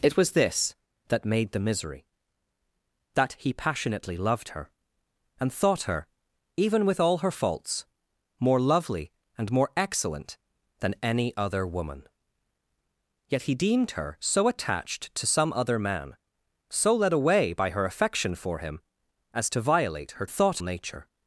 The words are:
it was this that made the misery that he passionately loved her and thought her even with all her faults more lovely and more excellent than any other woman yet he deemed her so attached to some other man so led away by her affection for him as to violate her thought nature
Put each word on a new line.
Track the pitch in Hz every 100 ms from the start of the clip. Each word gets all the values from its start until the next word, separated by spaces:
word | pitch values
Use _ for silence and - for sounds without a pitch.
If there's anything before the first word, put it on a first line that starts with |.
it | 143 143
was | 185
this | 165 104 - - - _ _ _
that | 117
made | 107 113 110
the | 101
misery | 104 104 80 67 _ _ _ _ _ _ _ _ _ _ _
that | - 131 -
he | 139
passionately | - 160 139 123 104 -
loved | 87 101 117 -
her | 78 69 _ _ _ _ _ _ _
and | 131
thought | - 196 185
her | - 80 - _ _ _ _
even | - 208 214
with | 196 190
all | 170 175
her | 190
faults | - 104 78 - - - _ _ _ _ _
more | 123 127
lovely | 131 165 165 92 76 _ _ -
and | 107
more | 127 139
excellent | - 196 - 90 73 - - _ _ _ _
than | 98 -
any | 117 117 120 -
other | 101 98 92
woman | 87 78 69 - _ _ _ _ _ _ _ _ _ _ _ _
yet | 135
he | -
deemed | 131 196 247 247
her | - 73 -
so | - 196 220
attached | - - 90 - - -
to | - -
some | - 156
other | 113 123 117
man | 101 92 69 - _ _ _ _ _
so | - 208
led | 233 196
away | 160 139 196 107
by | 85 95
her | 95
affection | 95 - 214 - 95
for | 87 92 80
him | 78 76 _ _ _ _ _
as | 113 110
to | 127
violate | 113 170 113 76 73
her | - 95
thought | - 98 170
nature | 90 90 - 78 - _